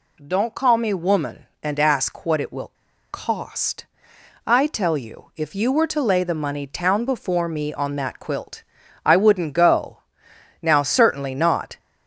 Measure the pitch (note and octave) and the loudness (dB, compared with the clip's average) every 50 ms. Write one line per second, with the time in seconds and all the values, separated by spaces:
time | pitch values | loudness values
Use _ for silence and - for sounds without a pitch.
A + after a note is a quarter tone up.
0 | _ _ _ _ C#3+ C#3+ F3+ F#3+ A3 A#3 _ - C4+ B3+ A#3 A3+ A#3 G#3+ G3+ F3 | _ _ _ _ -6 -2 -2 0 0 -2 _ 0 2 2 4 4 2 -2 -2 -2
1 | E3 F#3 G3+ F#3 D3 A#2 - - - _ _ _ - D3+ D3 C#3+ D3 D#3 D3 C3+ | 2 2 2 2 2 -4 -6 -12 -20 _ _ _ -6 -4 0 2 4 4 4 2
2 | - - - - - E3 D#3+ D3+ C3+ - - C3+ A#2 - _ _ _ _ _ _ | 0 -6 -6 -6 -2 -2 0 0 -2 -6 -6 -10 -10 -10 _ _ _ _ _ _
3 | _ _ - - - - A3 F#3 C3+ - - - - - - - - _ _ _ | _ _ -14 -8 -4 -4 -4 -4 -4 -10 -6 -6 -6 -6 -6 -10 -16 _ _ _
4 | _ _ - - - - _ _ _ - A#3 B3+ C#4+ D4 - - G3+ E3+ D#3+ C#3+ | _ _ -20 -20 -20 -20 _ _ _ 0 2 2 2 -2 -2 -2 0 0 0 -2
5 | A#2+ A2 - - - _ _ - D#3 - - F#3+ G#3+ B3+ C4+ D4+ D#4+ D#4 - D4+ | -4 -8 -14 -16 -20 _ _ -8 -8 -6 -4 -2 0 0 2 2 0 0 -2 -2
6 | C4+ A3 F#3 F#3 F3+ E3+ E3 D#3 D3+ C#3+ D3 D3 C#3+ C#3 - - F3 F3+ G3 G#3+ | 0 2 2 2 2 0 -2 -2 -2 -4 -4 -6 -8 -8 -8 -4 0 0 0 0
7 | A#3+ A#3+ C4+ - - - F3+ F3 E3+ E3+ D#3+ D3+ D3 D3 - - C#3+ C#3+ C#3+ C#3+ | 0 -2 -4 -4 -4 -2 -2 -2 -2 -2 -4 -4 -4 -4 -4 -4 -4 -4 -2 -4
8 | C#3 B2 - - - - C#3+ B2 - - - - _ _ _ _ _ - - - | -4 -6 -6 -8 -6 -6 -6 -6 -6 -10 -16 -20 _ _ _ _ _ -20 -20 -4
9 | _ D#3+ E3 F#3 G#3 G#3+ G#3 F#3 E3+ D3+ C#3 E3 F3 E3+ C3+ G2+ - - - _ | _ 4 4 6 6 4 4 4 0 -2 2 4 4 4 4 2 0 -8 -16 _
10 | _ _ _ _ _ _ - - - _ _ _ - E3 D#3 D3 C#3+ - - - | _ _ _ _ _ _ -20 -20 -20 _ _ _ 0 2 2 2 2 2 4 4
11 | A#3 A3 - C#3+ C#3 C3+ C3 C3+ D#3+ E3+ C#3+ G#2 - - - _ _ _ _ _ | 4 4 2 -2 -6 -6 -2 0 2 2 2 0 -4 -8 -14 _ _ _ _ _
12 | _ | _